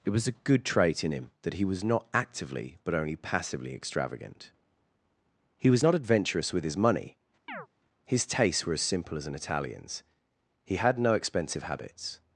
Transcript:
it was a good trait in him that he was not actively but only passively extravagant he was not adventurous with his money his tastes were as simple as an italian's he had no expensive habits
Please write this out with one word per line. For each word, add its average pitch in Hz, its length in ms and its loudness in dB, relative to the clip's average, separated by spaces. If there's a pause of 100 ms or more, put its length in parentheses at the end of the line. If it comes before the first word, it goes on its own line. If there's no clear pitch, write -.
it - 60 -2
was 110 180 0
a 127 40 0
good 131 340 2
trait 87 380 4
in 82 80 0
him 64 180 -6 (140)
that 82 120 -4
he 98 100 0
was 95 180 -2
not 113 280 0
actively 69 720 -4
but 85 120 0
only 78 200 0
passively 67 600 -6
extravagant - 760 -8 (1040)
he 131 120 6
was 123 160 6
not 165 120 6
adventurous 104 580 2
with 87 100 0
his 78 140 -2
money 104 400 2 (880)
his 123 220 0
tastes - 400 0
were 82 80 -2
as 76 80 -4
simple 87 340 -4
as 73 120 -6
an 71 80 -8
italian's 65 680 -8 (600)
he 92 140 -2
had 120 200 2
no 117 160 4
expensive 80 480 -2
habits - 560 -10 (180)